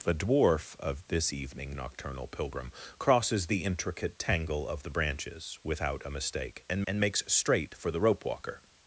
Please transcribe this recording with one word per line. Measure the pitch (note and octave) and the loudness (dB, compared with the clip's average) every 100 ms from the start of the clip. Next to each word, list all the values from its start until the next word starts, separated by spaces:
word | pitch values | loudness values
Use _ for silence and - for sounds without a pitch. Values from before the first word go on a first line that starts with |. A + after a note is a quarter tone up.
The | - | 0
dwarf | D#2+ F#2 C#3+ G#2 D#2 - - | 0 4 6 8 6 0 -6
of | - C#2 - | -4 -4 -2
this | E2+ - | 0 0
evening, | C#2 C2+ B1 C#2 | -4 -6 -8 -8
nocturnal | C#2 B1 - C2+ C2 A#1+ | -8 -8 -8 -8 -8 -8
pilgrim, | - D2 B1+ B1 - - - | -6 -4 -4 -10 -12 -18 0
crosses | - B2 - G#2+ F2 | 6 6 6 0 2
the | G#2 | 0
intricate | F#2 F2+ F#2+ - E2+ - | 0 -2 -2 -4 -6 -4
tangle | - F2 D#2 D2+ - | 0 0 0 -2 -2
of | D2+ | -6
the | D2+ | -4
branches | D#2 D2+ C#2+ - D2+ - - | 0 0 -2 -8 -10 -12 -8
without | D#2+ D2+ C#2+ C#2 | -4 -2 -2 -4
a | - | -6
mistake | C#2+ - C#2+ C2 - - | -4 -4 -4 -6 -10 -4
and | F#2+ G2 | -2 0
and | G#2 | 2
makes | G#2 F#2+ - | 2 0 0
straight | - - B2+ - | 0 4 2 2
for | - E2+ | -4 -2
the | D#2+ | 4
rope | A2 G2+ | 4 4
walker. | - A#1 - - - _ | 0 -4 -8 -12 -20 _